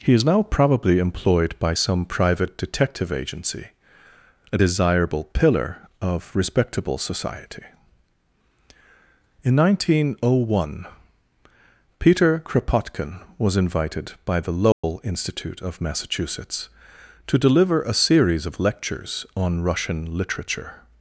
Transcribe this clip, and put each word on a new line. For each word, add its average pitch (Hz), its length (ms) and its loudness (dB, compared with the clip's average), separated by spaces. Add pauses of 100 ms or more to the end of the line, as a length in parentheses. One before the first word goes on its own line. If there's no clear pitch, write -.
He 135 100 4
is 117 120 4
now 185 160 4
probably 135 560 2
employed 90 640 2
by 85 160 0
some 90 320 0
private 90 520 0
detective - 540 -2
agency, - 560 -8 (840)
a 110 40 -2
desirable 87 680 2
pillar 85 640 0 (120)
of 90 340 -4
respectable 92 640 -2
society. - 640 -10 (1800)
In 127 140 2
nineteen 156 680 2
oh 120 140 4
one 92 500 0 (1120)
Peter 165 400 4
Kropotkin 104 840 -4 (200)
was 98 180 2
invited 82 540 -2 (120)
by 87 160 0
the 85 140 -4
Lowell 90 500 0
Institute - 580 -8
of 90 200 -8
Massachusetts - 880 -8 (560)
to 139 140 0
deliver 156 420 4
a 107 140 -4
series 87 500 4
of - 140 -8
lectures - 680 -4 (100)
on 87 260 0
Russian 82 540 -4
literature. - 720 -8 (140)